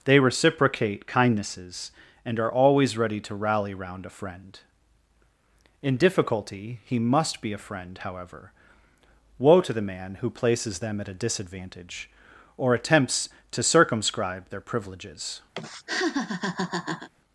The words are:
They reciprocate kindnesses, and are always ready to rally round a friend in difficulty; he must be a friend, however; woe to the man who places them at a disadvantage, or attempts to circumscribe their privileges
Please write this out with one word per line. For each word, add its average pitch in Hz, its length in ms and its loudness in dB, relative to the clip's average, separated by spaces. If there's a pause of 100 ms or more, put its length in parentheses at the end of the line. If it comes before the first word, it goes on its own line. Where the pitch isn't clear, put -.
They 139 140 8
reciprocate 127 880 2
kindnesses, 104 840 -2 (320)
and 113 160 -4
are 113 120 0
always 131 460 4
ready 107 240 -2
to 107 140 -12
rally 104 380 -2
round 92 320 -12
a 95 40 -14
friend 92 500 -14 (1200)
in 135 160 0
difficulty; 117 880 0
he 123 140 0
must 131 420 0
be 107 100 -6
a 101 140 -10
friend, 92 340 -12
however; 90 540 -12 (840)
woe 156 220 8
to 139 140 -2
the 110 80 -2
man 92 340 -8
who 117 140 -4
places 117 500 0
them 107 220 -6
at 101 80 -8
a 98 60 -12
disadvantage, 92 1000 -8 (460)
or 123 180 4
attempts - 520 2 (240)
to 120 120 -2
circumscribe 107 840 2
their 98 120 -10
privileges 95 800 -10 (1900)